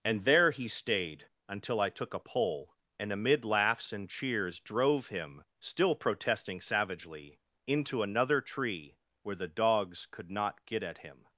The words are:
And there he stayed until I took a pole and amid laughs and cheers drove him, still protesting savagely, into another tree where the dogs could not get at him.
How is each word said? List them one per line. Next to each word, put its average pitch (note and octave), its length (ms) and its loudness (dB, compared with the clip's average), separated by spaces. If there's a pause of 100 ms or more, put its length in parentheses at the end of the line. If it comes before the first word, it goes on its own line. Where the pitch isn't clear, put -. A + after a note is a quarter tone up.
And A2 200 2
there D#3+ 280 8
he B2+ 160 -6
stayed F2+ 580 -2 (220)
until G2+ 320 -4
I G2+ 100 4
took - 240 -6
a F#2+ 60 -4
pole F#2 580 -2 (240)
and G#2 140 -2
amid A#2 320 2
laughs G#2+ 480 2
and G2+ 160 -8
cheers G#2+ 500 -2
drove C3 500 2
him, D2+ 340 -8 (180)
still E3+ 340 0
protesting G#2 680 -2
savagely, F2 800 -4 (280)
into C#3 360 0
another B2+ 380 2
tree F#2 560 -6 (260)
where G2+ 120 -6
the F2+ 120 -6
dogs G2+ 640 0
could F2+ 200 -12
not G#2 340 -2
get A2 180 -2
at E2+ 160 -8
him. C2+ 260 -18 (140)